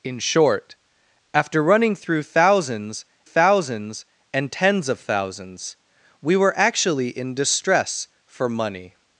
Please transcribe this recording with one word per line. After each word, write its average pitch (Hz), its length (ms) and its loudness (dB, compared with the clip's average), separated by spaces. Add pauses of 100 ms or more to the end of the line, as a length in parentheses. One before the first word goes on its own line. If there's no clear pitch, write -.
In 127 160 -8
short, 127 560 2 (580)
after 151 300 0
running 214 320 4
through 160 280 -4
thousands 135 800 0 (180)
thousands 131 800 0 (280)
and 135 200 -4
tens 190 340 0
of 123 120 -2
thousands, 95 760 -6 (440)
we 170 160 0
were 190 200 2
actually 170 520 0
in 127 240 -8
distress 139 760 -2 (200)
for 127 220 -4
money. 101 460 -6 (240)